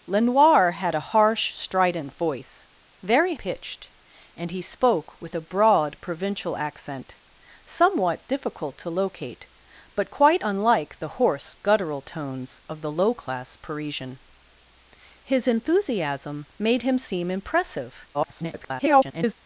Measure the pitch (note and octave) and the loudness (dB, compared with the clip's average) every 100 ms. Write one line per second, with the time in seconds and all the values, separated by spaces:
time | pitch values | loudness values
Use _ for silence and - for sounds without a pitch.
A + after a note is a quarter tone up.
0 | - G3+ A#3 B3+ D#4 C#4+ F3+ E3+ F#3 D#3 | 0 2 2 6 6 8 4 2 -2 -2
1 | - A3 G#3+ A3 - - - F#3 F3+ E3+ | 2 4 4 2 -4 -6 -4 2 2 0
2 | C#3+ - E3+ B2+ - - - _ _ _ | -8 -4 -2 -2 -10 -20 -20 _ _ _
3 | F#3 B3 F4+ C#4+ F#3+ - - - - _ | 0 2 2 -2 -6 -8 -10 -12 -16 _
4 | _ - - - E3+ F3+ E3+ - B3+ F3+ | _ -20 -20 -10 -8 -6 -8 2 2 2
5 | - - E3 E3+ D#3+ F#3 A3 F#3+ D3+ - | -2 -14 -8 -8 -6 2 4 4 2 -6
6 | - E3 G3 G3+ F3+ A#2+ D3 - - C3+ | -8 -4 -4 -4 -4 -4 -4 -6 -10 -10
7 | - - _ _ - - - - F4 F#4 | -12 -20 _ _ -20 -20 -16 2 2 4
8 | F3+ D3+ - C4+ A#3 - D3 - F3 E3+ | 0 -2 -4 -4 -4 -6 -8 -6 -4 -2
9 | G3 - C3+ - - _ _ - - - | -2 -4 -12 -12 -20 _ _ -20 -8 -6
10 | F#3+ - D4 F4 A3 G3 A3 G#3 D3 - | -6 4 4 4 -2 0 2 2 0 -10
11 | D3+ - A#3 C#3+ - - G3+ G#3 E3 C#3+ | -10 2 2 2 -8 -6 2 2 2 -6
12 | - E3 C#3 C3 B2+ - - D#3 D3+ D#3 | -8 -8 -6 -6 -10 -14 -12 -8 -4 0
13 | G3+ A#3+ - B2+ B2 - - D3+ D3+ C#3+ | 0 0 -6 -8 -8 -16 -10 -6 -6 -6
14 | C3 B2 - _ _ _ _ _ _ - | -10 -12 -20 _ _ _ _ _ _ -20
15 | - - - C4 B3 A3+ - F4+ G4+ G#3+ | -20 -20 0 0 2 0 2 2 2 -2
16 | D3 C#3 D3 D3 D3 _ G#3+ B3 B3 B3+ | -2 -4 -6 -10 -12 _ 0 2 2 0
17 | - F#3 F3 F#3 - E4 - D3+ B2 - | 0 -4 -2 -4 0 -2 -2 -8 -10 -14
18 | - - D3+ - E3 - - C3 D4 C#4 | -8 -4 -4 -4 -8 -8 -8 -2 4 4
19 | F#3+ D#3+ A3 - | 4 -2 -2 -2